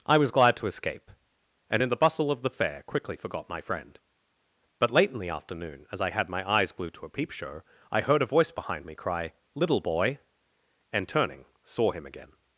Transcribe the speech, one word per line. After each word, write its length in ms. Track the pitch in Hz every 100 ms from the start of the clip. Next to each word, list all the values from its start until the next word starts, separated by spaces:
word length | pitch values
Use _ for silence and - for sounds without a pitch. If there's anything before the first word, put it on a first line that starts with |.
I 120 | - 151
was 140 | 135
glad 240 | 139 123 -
to 100 | 107
escape, 440 | - - 64 - - _ _ _ _ _
and 140 | 110
in 80 | 123
the 80 | 120
bustle 340 | 160 - 147
of 100 | 135
the 80 | 127
fair 340 | - 87 73
quickly 340 | - 147 - -
forgot 320 | 95 85 78
my 100 | 85
friend. 400 | - 85 - - _ _ _ _ _ _ _ _
But 120 | 117
late 200 | 131 202
in 80 | 127
the 100 | 90
afternoon, 580 | 78 - 85 85 69 -
as 80 | 95
I 100 | 95
had 200 | 107 95
my 200 | 90 95
eyes 220 | 107 95
glued 220 | - 85
to 100 | -
a 40 | 80
peep 220 | - -
show, 320 | - 69 76 _ _ _
I 80 | 110
heard 200 | 107 147
a 40 |
voice 260 | 123 147 160
behind 340 | - - 82
me 100 | 71
cry 380 | 78 95 85 82 _ _
"Little 260 | 143 165 120
boy!" 380 | 90 80 104 143 _ _ _ _ _ _ _
and 140 | 107 95
turning, 380 | 151 110 67 - _
saw 280 | - - 110
him 140 | 82
again. 260 | 69 69 67 _ _